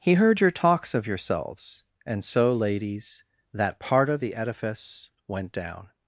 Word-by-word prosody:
He 180 Hz, 0 st, +6 dB
heard 220 Hz, +2 st, +6 dB
your 190 Hz, -, +8 dB
talks 175 Hz, -4 st, +3 dB
of 115 Hz, -3 st, 0 dB
yourselves, 100 Hz, -5 st, -3 dB, 0.2 s
and 105 Hz, -4 st, -4 dB
so, 120 Hz, 0 st, +4 dB
ladies, 105 Hz, -1 st, -3 dB, 0.3 s
that -, -, -1 dB
part 135 Hz, +2 st, +3 dB
of 150 Hz, -2 st, -1 dB
the 120 Hz, -, -3 dB
edifice 110 Hz, -1 st, -4 dB, 0.2 s
went 95 Hz, -2 st, -7 dB
down. 90 Hz, +1 st, -9 dB
115 Hz, 160 wpm, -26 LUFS, 100-145 Hz, 0.3 s, your